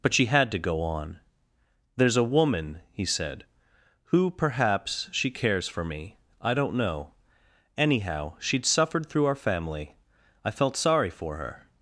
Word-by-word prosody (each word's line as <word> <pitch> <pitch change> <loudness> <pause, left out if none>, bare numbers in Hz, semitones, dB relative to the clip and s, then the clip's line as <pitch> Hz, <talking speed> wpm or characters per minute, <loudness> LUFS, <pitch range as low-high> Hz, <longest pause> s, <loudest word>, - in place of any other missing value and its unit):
But - - +1
she 130 - +7
had 135 -2 +4
to 100 - -2
go 80 -2 -2
on. 80 -2 -5 0.8
"There's 125 -1 +4
a 120 - +6
woman," 115 - +1
he 100 - -5
said, - - -2 0.6
"who 180 +2 +3
perhaps 130 - 0
she 135 - 0
cares 105 -8 0
for 85 - -6
me 80 -2 -9 0.2
I 120 +1 0
don't 140 -3 0
know. 85 -12 -3 0.6
Anyhow, 90 - 0
she'd 130 -2 -1
suffered 160 +1 +3
through 150 -2 +1
our 140 0 +2
family. 80 - -4 0.5
I 105 - 0
felt 135 +4 0
sorry 160 - +3
for 80 -2 -9
her. 70 -2 -11
115 Hz, 155 wpm, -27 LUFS, -, 0.8 s, she